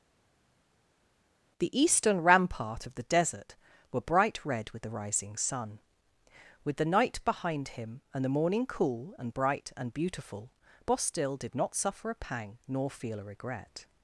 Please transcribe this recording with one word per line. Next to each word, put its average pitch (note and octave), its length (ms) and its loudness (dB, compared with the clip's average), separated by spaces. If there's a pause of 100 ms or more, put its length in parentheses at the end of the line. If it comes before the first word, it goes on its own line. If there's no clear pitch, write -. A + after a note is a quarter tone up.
(1600)
The - 200 0
eastern G3+ 420 6
rampart E3 640 4
of B2 100 -12
the B2 80 -6
desert - 520 2 (360)
were B2+ 100 -2
bright - 420 2
red A#2+ 280 -4
with - 120 -10
the A2 80 -8
rising G#2 460 -4
sun. A2 440 -6 (840)
With C#3+ 140 -2
the D#3 80 2
night F3 380 2
behind D3+ 460 -2
him A2+ 320 -12 (120)
and C3 100 0
the C3 60 2
morning F3 360 2
cool D3 520 -2
and A#2+ 160 -8
bright C3+ 420 0
and A#2+ 160 -6
beautiful, C#3 580 -6 (360)
Bostil C#3+ 500 0
did B2 180 -8
not D3+ 200 -2
suffer - 360 -4
a A3+ 40 -6
pang A2 440 -8 (100)
nor C3+ 220 -2
feel A2 280 -8
a G2+ 60 -8
regret. G#2 640 -10 (180)